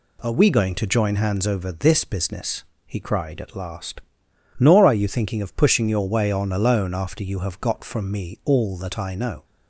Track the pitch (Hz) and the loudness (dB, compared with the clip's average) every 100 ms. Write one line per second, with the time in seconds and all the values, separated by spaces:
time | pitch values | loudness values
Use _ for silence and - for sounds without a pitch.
0 | _ - 120 117 208 127 95 92 101 120 | _ -8 -4 4 4 6 2 -2 0 2
1 | 107 101 107 101 101 98 92 82 147 156 | 2 0 0 0 0 -2 -4 2 2 2
2 | - 95 - 90 - - - _ _ 107 | -2 -6 -6 -8 -10 -12 -14 _ _ -10
3 | - 101 80 76 76 - 90 80 - - | -4 -4 -4 -12 -12 -10 -10 -10 -14 -14
4 | - _ _ _ _ - 127 190 180 110 | -20 _ _ _ _ 4 6 8 6 4
5 | 101 - 107 110 98 - 147 - 110 107 | 0 -2 -4 -4 -6 2 2 4 0 0
6 | 98 110 104 98 98 95 117 117 92 92 | 0 0 0 0 -2 0 2 2 0 -4
7 | 95 - 95 95 95 - 120 - - 117 | -6 -6 -6 -4 -6 -4 -4 -4 -6 -6
8 | 98 101 87 101 - 135 107 92 90 - | -4 -4 -6 -8 0 0 0 -4 -6 -6
9 | 95 92 120 76 _ _ | -6 -4 -6 -6 _ _